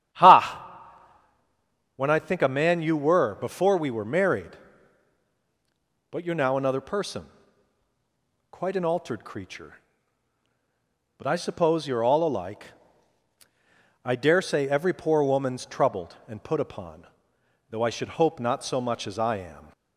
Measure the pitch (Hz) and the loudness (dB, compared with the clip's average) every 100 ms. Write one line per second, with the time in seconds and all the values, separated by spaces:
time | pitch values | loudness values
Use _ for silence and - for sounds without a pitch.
0 | _ - 180 147 - - - - - - | _ 6 10 10 8 -12 -18 -20 -20 -20
1 | - _ _ _ _ _ _ _ _ - | -20 _ _ _ _ _ _ _ _ -6
2 | 135 156 156 180 143 135 165 175 160 156 | 0 0 0 0 0 2 2 0 0 0
3 | 143 175 123 95 123 - 185 190 151 113 | 2 4 2 -2 -8 0 2 2 -2 -4
4 | 104 160 190 117 80 - - _ _ _ | -4 -2 0 -2 -6 -20 -20 _ _ _
5 | _ _ _ _ _ _ _ _ _ _ | _ _ _ _ _ _ _ _ _ _
6 | _ 151 175 165 131 135 135 135 - 202 | _ -10 -6 0 0 2 0 -2 -4 -6
7 | 180 101 73 _ _ _ _ _ _ _ | -6 -10 -14 _ _ _ _ _ _ _
8 | _ _ _ _ _ - 180 190 170 170 | _ _ _ _ _ -8 -6 -2 -2 -2
9 | - 110 - 107 95 - 76 - _ _ | -4 -10 -10 -14 -14 -16 -18 -20 _ _
10 | _ _ _ _ _ _ _ _ _ _ | _ _ _ _ _ _ _ _ _ _
11 | _ _ 131 170 - - 165 165 139 120 | _ _ -4 -4 -6 0 2 2 -2 0
12 | 117 147 170 110 90 107 - - _ _ | 2 2 2 -2 -6 -14 -20 -20 _ _
13 | _ _ _ _ - _ _ _ _ _ | _ _ _ _ -20 _ _ _ _ _
14 | 127 123 139 180 185 156 139 143 180 165 | -4 0 4 2 2 -2 0 0 0 -4
15 | 160 156 139 135 135 127 - - 139 101 | 0 2 2 0 -2 -6 -12 0 0 0
16 | 82 - - 107 - 156 135 - 87 80 | -12 -18 -16 -16 -6 -4 -4 -8 -16 -18
17 | - _ _ _ _ _ _ 110 117 - | -20 _ _ _ _ _ _ -4 -4 -4
18 | 113 - 160 156 120 135 - 135 123 113 | -10 0 0 0 -4 -4 -4 -4 -4 -6
19 | 117 98 113 104 87 73 76 _ _ | -6 -4 -2 -4 -8 -18 -20 _ _